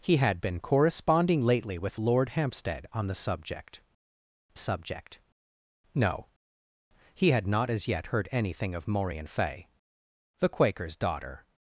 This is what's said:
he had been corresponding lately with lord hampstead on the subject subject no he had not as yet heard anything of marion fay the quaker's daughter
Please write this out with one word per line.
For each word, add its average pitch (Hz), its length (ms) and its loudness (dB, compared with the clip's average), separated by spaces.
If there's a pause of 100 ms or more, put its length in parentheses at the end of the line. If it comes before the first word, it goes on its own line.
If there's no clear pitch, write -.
he 175 160 4
had 107 240 2
been 90 180 -2
corresponding 160 840 2
lately 117 340 2
with 92 220 -4
lord 120 340 2
hampstead 127 640 -4
on 104 140 -2
the 92 80 -2
subject - 680 -6 (760)
subject - 640 -6 (760)
no 104 320 0 (880)
he 185 160 4
had 113 160 2
not 107 240 0
as 110 180 -2
yet 92 180 -2
heard 107 240 -2
anything 98 440 -2
of 85 120 -6
marion 92 400 -2
fay 78 420 -4 (720)
the 185 100 2
quaker's 95 480 0
daughter 69 500 -6 (140)